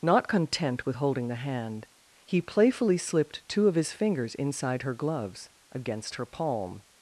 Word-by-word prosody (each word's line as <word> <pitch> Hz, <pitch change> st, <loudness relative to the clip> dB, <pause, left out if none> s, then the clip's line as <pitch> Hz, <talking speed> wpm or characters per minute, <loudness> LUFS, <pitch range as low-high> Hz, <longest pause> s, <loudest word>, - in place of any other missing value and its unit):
Not 170 Hz, +2 st, +5 dB
content 160 Hz, -, +1 dB
with 130 Hz, -2 st, -2 dB
holding 135 Hz, -2 st, 0 dB
the 120 Hz, -, -4 dB
hand, 120 Hz, -4 st, -6 dB, 0.4 s
he 180 Hz, -2 st, +2 dB
playfully 215 Hz, -1 st, +4 dB
slipped 155 Hz, -3 st, -1 dB
two 205 Hz, 0 st, +4 dB
of 195 Hz, -, +4 dB
his 165 Hz, -2 st, +1 dB
fingers 185 Hz, -, -1 dB
inside 135 Hz, -2 st, -2 dB
her 130 Hz, -2 st, -2 dB
gloves, 115 Hz, -, -5 dB, 0.2 s
against 120 Hz, -4 st, -6 dB
her 125 Hz, -, -5 dB
palm. 110 Hz, -, -4 dB
140 Hz, 160 wpm, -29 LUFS, 120-170 Hz, 0.4 s, Not